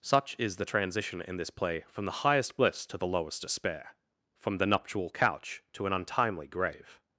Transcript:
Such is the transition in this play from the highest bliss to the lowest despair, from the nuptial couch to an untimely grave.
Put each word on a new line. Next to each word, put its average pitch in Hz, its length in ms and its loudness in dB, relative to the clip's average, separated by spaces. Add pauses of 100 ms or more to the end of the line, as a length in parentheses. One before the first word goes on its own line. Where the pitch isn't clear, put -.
Such - 380 2
is 104 180 0
the 98 80 -2
transition 95 560 0
in 92 160 -8
this 85 140 -4
play 85 360 -2
from - 180 -6
the 95 60 -2
highest 143 460 2
bliss 113 300 2
to - 120 -10
the 90 80 -2
lowest 87 360 -2
despair, - 540 -6 (420)
from 101 200 -2
the 95 80 4
nuptial 98 440 2
couch - 520 0 (120)
to 98 120 -4
an 98 60 0
untimely 92 560 0
grave. 85 520 -4 (180)